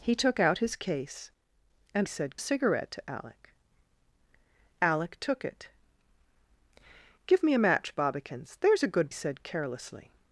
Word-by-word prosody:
He 235 Hz, -, +1 dB
took 255 Hz, +1 st, +2 dB
out 160 Hz, +3 st, +5 dB
his 230 Hz, -1 st, -1 dB
case 145 Hz, -8 st, -6 dB, 0.6 s
and 200 Hz, -2 st, 0 dB
said 145 Hz, -6 st, -6 dB
a -, -, -18 dB
cigarette 275 Hz, -3 st, 0 dB
to -, -, -11 dB
Alec. -, -, -12 dB, 1.3 s
Alec 165 Hz, -1 st, +1 dB
took 275 Hz, -2 st, -2 dB
it. -, -, -9 dB, 1.6 s
'Give 370 Hz, -2 st, +5 dB
me 305 Hz, -4 st, +5 dB
a -, -, +4 dB
match, 195 Hz, -7 st, +3 dB
Bobbikins, 140 Hz, -3 st, -4 dB
there's 410 Hz, -1 st, +5 dB
a 280 Hz, -, 0 dB
good 165 Hz, -5 st, +2 dB
said 145 Hz, -4 st, -6 dB
carelessly. 140 Hz, -, -8 dB
175 Hz, 140 wpm, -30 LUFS, -, 1.6 s, out